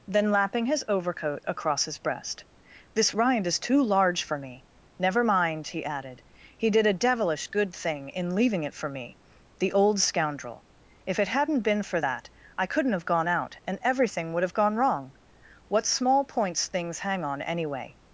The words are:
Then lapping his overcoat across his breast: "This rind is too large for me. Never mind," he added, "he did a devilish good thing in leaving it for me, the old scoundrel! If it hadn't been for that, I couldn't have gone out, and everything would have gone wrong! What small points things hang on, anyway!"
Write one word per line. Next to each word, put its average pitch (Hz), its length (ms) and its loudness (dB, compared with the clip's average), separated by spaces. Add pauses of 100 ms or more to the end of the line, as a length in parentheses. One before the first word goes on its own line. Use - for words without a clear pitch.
Then 208 240 2
lapping 202 340 2
his 294 220 0
overcoat 175 580 -2
across 156 400 -2
his 151 140 -10
breast: - 440 -6 (520)
"This 214 180 2
rind 226 320 2
is 175 140 0
too 277 240 2
large 190 400 2
for - 120 -4
me. 131 300 -12 (320)
Never 185 260 2
mind," 170 440 2
he - 180 -8
added, 135 380 -8 (340)
"he 226 140 2
did 214 160 6
a 190 120 2
devilish 226 500 0
good 202 260 0
thing 147 340 -4
in 180 240 -4
leaving 202 300 2
it 139 100 -6
for - 160 -6
me, 131 300 -12 (400)
the 190 120 0
old 202 280 4
scoundrel! 147 680 -2 (400)
If 185 140 -2
it 202 80 2
hadn't 277 340 2
been 208 220 2
for 175 180 0
that, 131 300 -2 (280)
I 185 80 0
couldn't 262 280 0
have 170 120 -4
gone 170 220 2
out, 160 380 -2
and 190 160 -4
everything 240 500 0
would 175 120 0
have 175 100 -4
gone 214 240 2
wrong! 160 400 -2 (500)
What 220 180 0
small 262 380 2
points - 460 -4
things 170 300 -6
hang 190 260 -4
on, 139 160 -4
anyway!" 151 560 -6 (160)